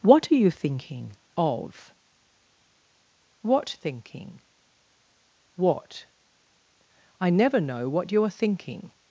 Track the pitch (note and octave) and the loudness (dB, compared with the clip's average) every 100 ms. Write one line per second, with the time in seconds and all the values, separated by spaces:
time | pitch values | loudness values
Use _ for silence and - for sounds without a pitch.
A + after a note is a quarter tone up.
0 | F#3+ D4+ - C#4+ G3 - D3 C3+ - B2+ | 8 6 6 2 2 0 -6 -6 -10 -14
1 | A#2 G2 _ - D#3+ A#2 - - - _ | -14 -18 _ -2 -2 -2 -8 -16 -20 _
2 | _ _ _ _ _ _ _ _ _ _ | _ _ _ _ _ _ _ _ _ _
3 | _ _ _ _ G#3+ C4 - - D#3 B2 | _ _ _ _ 0 0 -2 -10 -10 -10
4 | - C3+ - - _ _ _ _ _ _ | -16 -18 -18 -20 _ _ _ _ _ _
5 | _ _ _ _ _ - F3+ - - - | _ _ _ _ _ -2 0 0 -6 -20
6 | - _ _ _ _ _ _ _ _ _ | -20 _ _ _ _ _ _ _ _ _
7 | _ _ F3+ F3 B3+ C4 C#3+ B2 B2+ D#3 | _ _ 2 4 4 2 -2 -4 -4 -4
8 | F3+ G#3 G#3+ - G#3+ F#3+ - - - _ | 0 0 -2 -2 -2 -2 -8 -14 -16 _
9 | _ | _